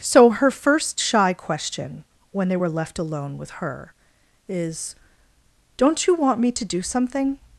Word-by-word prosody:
So 245 Hz, -5 st, +8 dB
her 270 Hz, +6 st, +3 dB
first 285 Hz, +4 st, +1 dB
shy 195 Hz, -6 st, +4 dB
question 160 Hz, -2 st, -7 dB, 0.3 s
when 195 Hz, -2 st, -2 dB
they 185 Hz, -, 0 dB
were 180 Hz, -1 st, -1 dB
left 160 Hz, +2 st, -6 dB
alone 145 Hz, -4 st, -6 dB
with -, -, -12 dB
Her, -, -, -10 dB, 0.5 s
is: 170 Hz, -4 st, -6 dB, 0.8 s
"Don't 295 Hz, +8 st, +2 dB
you 365 Hz, -, +6 dB
want 265 Hz, -7 st, +1 dB
me 245 Hz, +1 st, +2 dB
to 240 Hz, -, -4 dB
do 175 Hz, -3 st, -4 dB
something?" 270 Hz, +5 st, -2 dB
210 Hz, 160 wpm, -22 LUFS, 175-270 Hz, 0.8 s, So